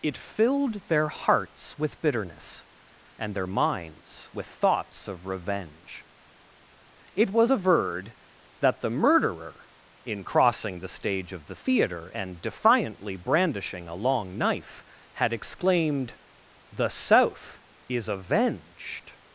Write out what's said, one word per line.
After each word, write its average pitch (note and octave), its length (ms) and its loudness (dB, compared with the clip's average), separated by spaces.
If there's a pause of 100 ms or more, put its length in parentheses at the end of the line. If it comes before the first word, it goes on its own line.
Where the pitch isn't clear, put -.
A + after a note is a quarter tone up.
It D#3 160 -2
filled A#3+ 680 0
their D3+ 220 4
hearts - 680 0
with - 240 -2
bitterness G#2+ 640 -2 (520)
and G#2 180 -4
their F#2+ 120 0
minds G2 840 -4
with G#2 140 -6
thoughts - 640 -2
of F2+ 180 -8
revenge. F#2 800 -6 (1080)
It G3 140 2
was A3+ 220 4
averred A#2 640 2 (460)
that C3 220 2
the A#2 80 -2
murderer B2 800 0 (340)
in G#2 220 -6
crossing A#2 540 2
the F2+ 100 -8
stage F#2+ 420 -4
of E2+ 140 -10
the F#2+ 100 -10
theatre F#2 540 0
and F#2 320 -6
defiantly A#2 720 0
brandishing G#2 720 -2
a E2+ 80 -8
long G#2 420 -2
knife - 460 -6 (300)
had A#2+ 180 0
exclaimed: D3+ 880 0 (520)
"The A2+ 200 -2
South - 720 2 (260)
is A#2 220 -2
avenged!" G2+ 1080 -2 (180)